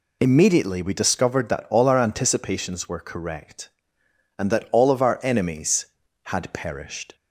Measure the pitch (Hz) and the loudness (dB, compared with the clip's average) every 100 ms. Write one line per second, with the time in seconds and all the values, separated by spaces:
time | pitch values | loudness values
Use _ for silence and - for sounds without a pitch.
0 | _ _ 131 135 202 170 95 90 87 92 | _ _ 4 6 6 4 0 -4 -4 0
1 | 104 - 127 131 117 - - 110 131 131 | 0 2 2 0 0 -4 0 2 4 4
2 | 117 - 127 - - 95 - 90 - 85 | 0 -2 -2 -2 -4 -6 -6 -10 -10 -10
3 | - 87 85 78 - - - _ _ _ | -10 -10 -10 -10 -14 -20 -20 _ _ _
4 | _ _ _ - 101 110 - 113 135 127 | _ _ _ -6 -2 -2 2 4 4 4
5 | 127 110 131 120 87 78 80 - - _ | 0 0 -2 -2 -2 -6 -4 -4 -6 _
6 | _ _ - 92 - - 85 71 - - | _ _ -8 -6 -6 -10 -10 -10 -12 -16
7 | - - _ | -16 -20 _